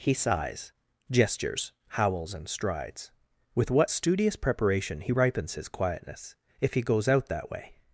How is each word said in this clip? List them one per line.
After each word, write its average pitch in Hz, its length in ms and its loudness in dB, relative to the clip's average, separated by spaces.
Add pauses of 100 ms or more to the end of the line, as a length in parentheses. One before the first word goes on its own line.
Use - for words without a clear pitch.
He 139 140 2
sighs, 85 560 -2 (400)
gestures, - 600 2 (160)
howls, 90 440 0
and 78 160 -10
strides. - 600 -6 (420)
With - 160 2
what 135 220 4
studious 202 480 0
preparation 98 640 0
he 123 120 -2
ripens 123 460 0
his - 140 -10
quietness, - 680 -6 (240)
if 135 140 0
he 127 80 2
goes 110 260 2
out 135 220 2
that 80 200 -6
way. - 260 -12 (180)